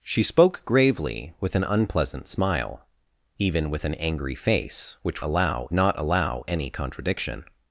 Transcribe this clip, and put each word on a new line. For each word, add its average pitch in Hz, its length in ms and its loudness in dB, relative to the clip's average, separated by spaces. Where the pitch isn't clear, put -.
She - 200 0
spoke - 420 6
gravely 80 720 0
with 95 160 -2
an 95 80 4
unpleasant 95 640 0
smile, 69 580 -2
even 80 320 0
with 76 160 -4
an 76 100 -2
angry 71 400 -4
face - 680 0
which - 200 -4
allow 76 520 0
not 92 240 2
allow 76 500 0
any 80 220 -4
contradiction. 65 760 -6